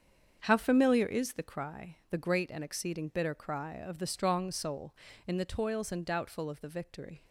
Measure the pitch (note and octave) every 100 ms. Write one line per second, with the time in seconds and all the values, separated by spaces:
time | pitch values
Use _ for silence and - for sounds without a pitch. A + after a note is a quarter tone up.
0 | _ _ _ _ - A3 - B3+ C4+ A#3+
1 | G#3 A3+ B3+ - - - C#3+ - F3 D#3
2 | _ E3+ F3 F3+ F3+ D3+ D3 - F3+ E3
3 | D#3 F3 E3 D3+ - D3 D#3 - - E3
4 | F3+ - F#3+ F3+ F#3 - D#3+ C#3+ D3+ _
5 | - - - F3+ F3+ - A3 A3 G#3+ F3
6 | E3+ E3+ - - D3+ D3 D3 E3+ E3 -
7 | - D#3+ _